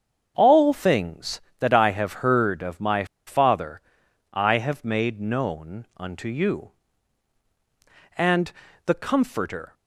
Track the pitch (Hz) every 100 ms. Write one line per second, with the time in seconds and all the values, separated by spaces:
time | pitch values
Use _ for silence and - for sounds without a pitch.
0 | _ _ _ - 233 311 294 277 196 127
1 | 85 80 - - _ _ 123 120 110 98
2 | 101 - 127 127 110 90 90 85 104 104
3 | 92 _ - - 135 110 78 76 _ _
4 | _ _ _ 98 104 117 127 - 117 110
5 | 117 104 104 123 123 78 78 101 117 -
6 | 90 90 113 127 196 107 - _ _ _
7 | _ _ _ _ _ _ _ _ _ -
8 | _ - 175 175 175 - - _ - 170
9 | - 277 247 - 90 87 - _